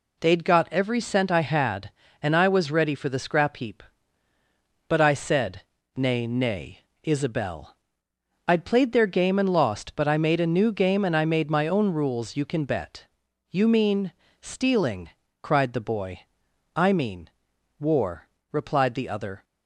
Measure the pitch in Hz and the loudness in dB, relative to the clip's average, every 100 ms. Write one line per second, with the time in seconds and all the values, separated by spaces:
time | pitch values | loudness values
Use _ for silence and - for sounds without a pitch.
0 | _ _ 165 170 165 170 - 170 196 240 | _ _ 0 2 4 2 2 -2 -2 -4
1 | - 202 190 170 139 156 127 101 - _ | 0 0 2 0 0 0 0 -4 -10 _
2 | _ _ 147 160 190 190 147 160 156 139 | _ _ 0 2 4 2 0 0 0 -2
3 | 143 127 - 156 147 - 113 - - _ | -4 -6 -2 0 0 -2 -12 -12 -20 _
4 | _ _ _ _ _ _ _ _ _ 160 | _ _ _ _ _ _ _ _ _ 4
5 | 151 143 - 147 104 - _ _ _ - | 4 2 0 0 0 -8 _ _ _ -4
6 | 131 120 117 123 123 95 71 - _ _ | -2 0 -2 -2 -2 -4 -10 -18 _ _
7 | - 143 139 117 98 80 71 _ _ _ | -4 -2 -2 -4 -6 -8 -16 _ _ _
8 | _ _ _ _ - 175 - 240 269 233 | _ _ _ _ 0 0 2 2 4 2
9 | 214 180 185 196 196 175 127 104 - - | 2 2 2 2 2 2 2 0 -8 -2
10 | 147 156 156 165 170 170 226 202 185 196 | 0 2 2 2 2 2 0 2 0 2
11 | 190 160 160 160 151 151 156 196 208 156 | 0 0 2 0 0 0 0 0 0 0
12 | 143 120 110 139 143 165 139 110 73 - | -2 -2 -4 -6 -4 -4 -2 -4 -4 -16
13 | _ _ _ _ _ 175 226 226 214 202 | _ _ _ _ _ 0 2 4 2 0
14 | 190 _ _ _ - - 262 240 143 92 | -4 _ _ _ -18 -2 0 2 0 -4
15 | 85 _ _ _ - 147 135 120 107 110 | -14 _ _ _ 0 0 0 -4 -4 -4
16 | 95 90 _ _ _ _ _ - 185 190 | -6 -10 _ _ _ _ _ 0 2 2
17 | 120 90 82 _ _ _ _ _ 147 151 | -2 -8 -16 _ _ _ _ _ 0 2
18 | 95 82 _ _ _ 147 - 147 131 120 | 0 -6 _ _ _ -8 -2 0 0 -2
19 | 107 104 104 95 _ _ | -6 -6 -8 -12 _ _